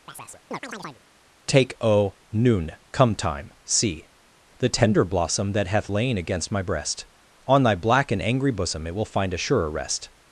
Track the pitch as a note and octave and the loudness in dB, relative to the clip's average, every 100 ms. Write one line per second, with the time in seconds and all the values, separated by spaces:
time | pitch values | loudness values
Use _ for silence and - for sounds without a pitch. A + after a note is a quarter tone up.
0 | - C#3+ A2+ - _ G#3+ C#4+ - D#3+ B2+ | -20 -20 -18 -20 _ -12 -10 -8 -8 -10
1 | _ _ _ _ - C#3 B2+ - A2+ G#2 | _ _ _ _ 2 4 2 0 2 4
2 | G2 - _ A2 B2 G#2 D#2 - _ - | 2 -4 _ 2 4 2 0 -8 _ 2
3 | B2 G2+ F2 C#2+ - - - - A2+ D#2 | 2 2 -4 -6 -10 -18 -4 -2 0 -4
4 | - _ _ _ _ _ B2+ - A2 A2 | -12 _ _ _ _ _ -2 2 4 4
5 | E2+ F2+ E2 - G2+ G#2 F#2 G#2 - G2+ | 2 0 0 -2 -2 -2 0 -2 0 -2
6 | B2+ G#2 E2 F2+ - G#2 F#2 D#2+ - - | 0 -2 -2 -4 -2 -4 -2 -4 -4 -10
7 | - _ _ _ - C#3 B2 F#2+ A2 B2+ | -12 _ _ _ 2 4 4 2 2 2
8 | C#3 G2+ F2+ C3 C#3 G2+ F2 D#2+ D#2+ F#2 | 2 -2 0 0 0 -2 -4 -4 -6 -6
9 | G#2+ G#2+ G2 F2 - B2+ D#2+ D#2 C2+ - | -4 -2 -2 -4 0 0 0 -4 -6 -8
10 | - _ _ | -8 _ _